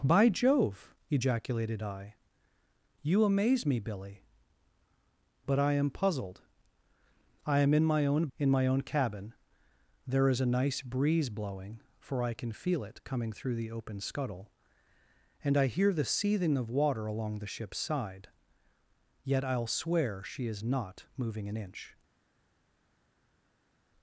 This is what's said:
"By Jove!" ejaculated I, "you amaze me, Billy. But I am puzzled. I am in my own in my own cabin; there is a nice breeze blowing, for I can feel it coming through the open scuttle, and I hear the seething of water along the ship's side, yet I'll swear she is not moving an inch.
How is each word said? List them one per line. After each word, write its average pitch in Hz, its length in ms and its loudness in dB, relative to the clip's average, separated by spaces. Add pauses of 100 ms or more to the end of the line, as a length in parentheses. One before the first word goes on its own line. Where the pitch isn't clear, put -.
"By 185 260 6
Jove!" 214 640 2 (160)
ejaculated 113 720 0
I, 101 320 -8 (880)
"you 196 220 2
amaze 208 420 2
me, 127 140 2
Billy. 101 420 -10 (1200)
But 139 140 0
I 143 140 2
am 143 180 2
puzzled. 139 500 -2 (1040)
I 143 140 2
am 143 160 6
in 156 100 4
my 151 220 2
own 147 200 2 (100)
in 139 140 2
my 131 160 4
own 131 160 2
cabin; 113 500 -2 (760)
there 135 220 4
is 127 120 2
a 123 120 2
nice 131 300 0
breeze 135 480 0
blowing, 101 500 -6 (180)
for 131 220 -4
I 120 140 -2
can 117 180 -6
feel 165 300 -2
it 101 200 -12
coming 117 300 -2
through 123 220 -4
the 113 160 -4
open 113 280 -8
scuttle, 104 520 -8 (920)
and 143 140 2
I 135 100 4
hear 175 240 2
the 156 140 0
seething 180 500 0
of 123 140 -2
water 123 380 0
along 107 320 -2
the 101 80 -6
ship's - 320 -8
side, 98 500 -4 (960)
yet 131 200 0
I'll 127 240 -2
swear 127 560 -2
she 123 220 -8
is 107 180 -4
not 113 440 -4 (100)
moving 110 320 -4
an 104 80 -4
inch. - 400 -10 (2000)